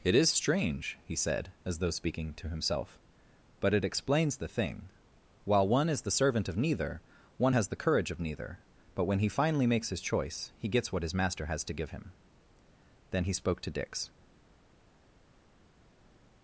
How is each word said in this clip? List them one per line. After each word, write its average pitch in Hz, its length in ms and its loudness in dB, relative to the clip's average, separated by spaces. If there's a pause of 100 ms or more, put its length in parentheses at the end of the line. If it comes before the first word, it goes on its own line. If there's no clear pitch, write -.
"It 92 120 4
is 160 160 6
strange," 151 720 -2
he 82 100 -6
said, - 380 -2 (100)
as 90 140 -4
though 85 140 0
speaking 80 420 -4
to - 160 -8
himself, 78 500 -4 (600)
"but 98 160 2
it 98 100 2
explains 143 520 0
the 82 100 -6
thing. 90 420 -4 (540)
While 98 240 4
one 135 220 4
is 151 120 -2
the - 160 -2
servant 117 320 2
of 85 80 -2
neither, 104 460 0 (340)
one 131 160 4
has 123 160 4
the - 160 -8
courage 113 300 2
of 78 80 -6
neither; 82 400 -6 (340)
but 92 100 0
when 98 140 2
he 104 100 2
finally 147 380 2
makes 117 220 2
his 92 120 -4
choice - 560 -4
he 110 120 -6
gets 117 240 0
what 85 100 -2
his 82 120 -4
master 92 320 0
has 78 180 -4
to 82 80 -8
give 76 180 -6
him." - 240 -14 (960)
Then 92 140 0
he 95 80 0
spoke - 300 0
to - 80 -4
Dix. - 400 -6 (2250)